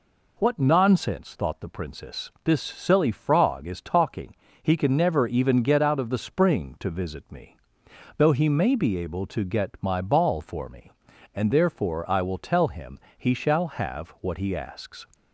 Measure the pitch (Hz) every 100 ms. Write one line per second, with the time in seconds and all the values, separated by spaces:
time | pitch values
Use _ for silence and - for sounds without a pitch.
0 | _ _ _ _ 233 233 135 170 196 190
1 | - 80 - - 87 - 85 - 78 -
2 | - - - _ - 156 - - - 190
3 | 143 - - 160 123 67 78 90 - 175
4 | 160 - 67 - _ _ - 160 135 139
5 | 175 160 117 120 131 127 120 147 147 147
6 | 117 120 - - 190 123 67 69 95 85
7 | 87 73 _ 69 55 _ _ _ _ -
8 | - - 156 131 151 147 208 262 139 92
9 | 85 87 95 - 95 107 98 - 98 92
10 | 92 143 170 80 - 82 64 62 - _
11 | _ - - - 107 139 175 - 98 80
12 | 87 95 92 92 - 175 165 - 67 67
13 | _ _ 123 127 - 151 170 - 80 67
14 | - - 92 82 98 87 65 - - -
15 | - _ _